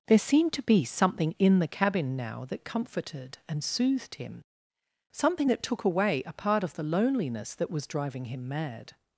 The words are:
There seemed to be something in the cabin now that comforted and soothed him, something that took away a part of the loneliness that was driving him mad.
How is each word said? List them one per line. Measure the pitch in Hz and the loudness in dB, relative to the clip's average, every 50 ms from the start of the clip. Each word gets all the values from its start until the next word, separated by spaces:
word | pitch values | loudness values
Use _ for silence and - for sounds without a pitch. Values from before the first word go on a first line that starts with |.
| _ | _
There | - 220 | 6 6
seemed | 214 - - 277 302 330 320 - | 6 6 6 4 4 6 4 0
to | - - | -2 2
be | - 226 190 127 | 4 4 4 4
something | - - - 196 185 - - 165 156 - _ | 0 0 0 0 0 2 0 -2 -2 2 _
in | 196 190 190 185 | 6 6 6 6
the | 170 | 4
cabin | - - - 196 202 196 190 147 127 131 | 0 0 0 0 0 2 0 -2 -2 -4
now | 131 120 113 113 120 127 | -4 -6 -6 -8 -10 -8
that | 131 - - _ | -8 -8 -8 _
comforted | - - - 151 - - - - - - 139 127 131 - _ _ | -6 -6 -6 -6 -4 -6 -8 -8 -6 -12 -12 -12 -14 -18 _ _
and | - 160 151 - | -6 -6 -6 -4
soothed | - - - 247 262 269 254 - - - | -4 -2 0 2 2 0 0 -4 -10 -12
him, | - 123 117 113 117 - _ _ _ _ _ _ _ _ _ _ _ _ _ | -10 -10 -10 -10 -14 -16 _ _ _ _ _ _ _ _ _ _ _ _ _
something | _ - - 311 359 - 294 269 | _ 0 0 0 0 2 2 0
that | 233 - | 2 0
took | - - 247 - - | 0 -4 -4 0 0
away | 202 165 180 202 214 160 131 - | 0 2 2 2 2 0 -2 -4
a | 170 | -6
part | - - - 208 208 214 | -12 -6 -2 0 0 0
of | 190 156 - | 0 -2 -4
the | - | -6
loneliness | 151 156 160 185 220 262 277 254 170 131 117 110 104 - - | -4 -2 0 2 2 2 0 0 -2 -2 -4 -6 -8 -10 -4
that | - 170 - | -6 -4 -2
was | 170 151 139 | -2 -6 -6
driving | - - 151 143 139 131 131 127 | -4 -4 -4 -4 -4 -6 -6 -8
him | 110 127 131 123 127 | -6 -8 -8 -6 -6
mad. | 139 156 160 139 113 117 110 - - _ _ _ _ | -4 -4 -6 -6 -8 -12 -14 -18 -20 _ _ _ _